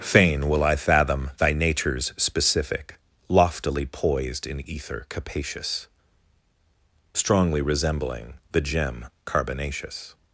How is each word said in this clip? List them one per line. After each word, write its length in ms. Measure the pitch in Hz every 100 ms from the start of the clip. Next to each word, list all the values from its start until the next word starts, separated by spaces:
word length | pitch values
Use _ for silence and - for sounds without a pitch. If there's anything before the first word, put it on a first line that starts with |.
Fain 480 | - 107 87 71 71
will 140 | 76
I 120 | 76
fathom 560 | 73 - 78 71 69 67 -
thy 160 | 76
nature's 580 | 76 82 80 76 65 - -
specific 800 | - - - 80 71 - - - _ _ _
Loftily 540 | 90 87 - - 69
poised 600 | 69 - 82 67 64 64
in 140 | - 69 67
ether 380 | 71 - 65 -
capacious. 800 | - - 76 73 - - - - _ _ _ _ _ _ _ _ _ _ _ _
Strongly 480 | - - 98 90 76
resembling 720 | 71 73 80 76 64 60 57 67 _
the 60 | -
gem 460 | 71 80 69 60 57 _
carbonaceous. 920 | - 73 67 65 71 69 - - - _ _